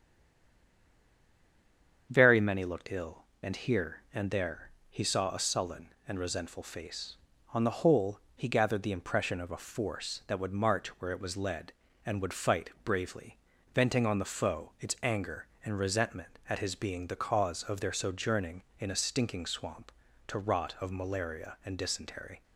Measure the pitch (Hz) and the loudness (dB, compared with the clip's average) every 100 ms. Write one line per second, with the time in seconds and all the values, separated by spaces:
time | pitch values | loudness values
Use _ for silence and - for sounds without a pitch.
0 | _ _ _ _ _ _ _ _ _ _ | _ _ _ _ _ _ _ _ _ _
1 | _ _ _ _ _ _ _ _ _ _ | _ _ _ _ _ _ _ _ _ _
2 | _ 123 127 113 104 95 90 85 - 95 | _ 10 10 10 6 0 -4 -6 -6 -6
3 | 82 - _ _ 98 92 - 110 80 - | -6 -10 _ _ -8 -4 0 0 0 -8
4 | - 113 101 101 87 78 - - - - | -10 -4 0 0 -2 -6 -14 -20 -12 -4
5 | 107 107 95 90 - 113 90 82 82 - | 0 2 0 0 0 0 -2 -6 -14 -18
6 | - 95 90 92 85 - - 87 82 - | -8 -4 -2 -4 -6 -10 -12 -12 -10 -10
7 | - - - _ - 117 117 - 170 135 | -10 -14 -20 _ -4 0 2 4 6 6
8 | 98 104 _ - 127 120 107 107 104 92 | 4 -6 _ -6 0 2 4 2 0 -4
9 | - 110 - 92 87 82 - - 98 78 | 0 0 0 -4 -6 -10 -8 -2 -2 -2
10 | - - - 98 95 98 110 92 - - | -8 -10 -4 -2 -2 2 4 2 0 -8
11 | 90 90 92 95 98 82 - _ _ _ | -6 -4 -4 -2 -2 -4 -8 _ _ _
12 | - 101 92 - - 92 - - - 95 | -4 -2 -2 0 2 2 0 -10 0 0
13 | 90 - - - _ _ _ - 123 127 | 0 -8 -16 -20 _ _ _ 2 4 4
14 | 113 101 95 - 107 80 85 _ 113 - | 4 2 0 2 0 0 -8 _ -8 -2
15 | 123 107 87 78 - - 113 101 98 101 | 0 0 -2 -8 -12 -10 -4 0 2 2
16 | 113 90 85 - - 104 101 92 104 90 | 0 -2 -12 -18 -6 -4 -4 -2 -4 -4
17 | 87 98 - 110 95 80 - 101 95 - | -6 -6 2 2 2 0 -6 -2 -2 -2
18 | 98 92 120 110 85 87 _ - 104 95 | -4 -2 0 0 0 -8 _ -8 -4 -2
19 | - - 117 92 82 - 85 78 - - | 0 0 -2 -2 -6 -6 -8 -12 -20 -20
20 | - - - 107 101 92 78 - 95 92 | -20 -20 -8 -4 2 0 0 -6 -6 -4
21 | 92 98 85 80 - - - 92 90 - | -2 -2 -2 -6 -12 -12 -8 -6 -4 -4
22 | 76 - - 95 _ | -8 -12 -12 -16 _